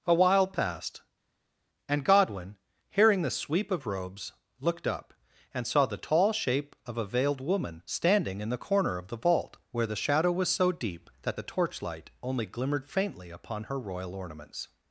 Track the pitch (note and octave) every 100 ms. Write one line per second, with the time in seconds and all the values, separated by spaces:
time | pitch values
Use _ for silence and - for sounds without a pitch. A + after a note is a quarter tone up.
0 | - E3+ F#3 G3 F#3+ F#3+ G2 E2 - -
1 | _ _ _ _ _ _ _ _ - D3
2 | C#3 G3 F3+ G2 F2+ G#2 _ _ _ -
3 | A3 G3 D3 - - E3+ G#3 F3 A#2 G2
4 | F#2 G2 - _ _ _ C#3+ E3 B2+ F#2
5 | - _ _ _ _ B2+ A#2 D3 C3 G#2
6 | - D#3+ G3+ G#3 - C3 D3 - - A2+
7 | G2+ A#2+ C#3+ C3+ C3+ F#3+ G#2 E2 - -
8 | E3+ G#3 A#2+ F#2+ G#2+ B2 - G3 D3 F2+
9 | F2+ A2+ E3+ D3+ - - _ A#2+ A2+ G#2+
10 | - D3 F3 F3 F3+ - F#3 E3 G#2+ E2+
11 | - _ - A2 - - E3 - F#2 E2
12 | - _ B2+ C3 G#2 A#2+ C3+ C#3+ C#3+ -
13 | G3+ G#2+ F2+ E2+ - G#2+ G#2+ C#3 G#2+ F2+
14 | F#2 F#2+ F2+ D#2 D2+ - - _ _